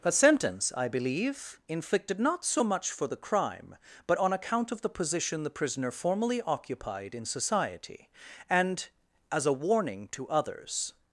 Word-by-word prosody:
A 175 - +3
sentence, 270 - +6
I 125 0 0
believe, 135 - -2
inflicted 195 +5 -1
not 320 +8 +2
so 305 - +3
much 195 -5 0
for - - -3
the - - -5
crime, - - -2 0.3
but 175 - +4
on 190 0 +2
account 230 +5 -1
of 235 -2 -5
the 215 - -1
position 165 -3 -1
the 145 - -3
prisoner 135 -5 -2
formerly 215 - 0
occupied 125 - -5
in 120 -2 -9
society, - - -2 0.4
and 185 0 +3 0.4
"as 155 -2 0
a 150 - +5
warning 140 - +1
to 130 -1 -8
others." 485 - -1
175 Hz, 155 wpm, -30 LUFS, 135-220 Hz, 0.4 s, sentence